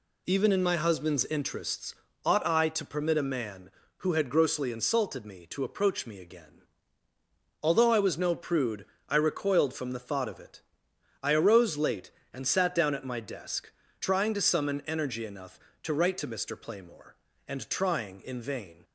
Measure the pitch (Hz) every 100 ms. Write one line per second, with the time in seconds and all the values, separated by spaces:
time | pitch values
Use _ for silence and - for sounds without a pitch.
0 | _ _ - 190 208 190 180 170 165 151
1 | 151 143 - 151 135 101 87 - - -
2 | _ _ 160 202 170 160 160 - 143 147
3 | 156 156 139 131 110 95 90 _ _ _
4 | 185 160 131 156 160 - 131 113 - 226
5 | 208 127 107 92 85 - 131 - 202 -
6 | - 98 90 90 80 - _ _ _ _
7 | _ _ _ _ _ _ 156 170 240 226
8 | 196 147 180 170 - 170 123 107 - _
9 | _ 147 151 151 196 185 143 - 123 127
10 | - 143 120 95 87 - _ _ _ _
11 | _ _ 143 156 180 226 233 147 147 104
12 | - _ _ 123 131 190 180 175 151 139
13 | 131 120 107 92 - - - _ _ _
14 | - 190 214 202 - 160 143 143 - 160
15 | 147 113 107 101 92 - - _ - 147
16 | 180 185 135 110 - 110 - 101 90 78
17 | - _ _ _ - 139 - - 185 151
18 | 104 92 - 127 117 135 92 82 85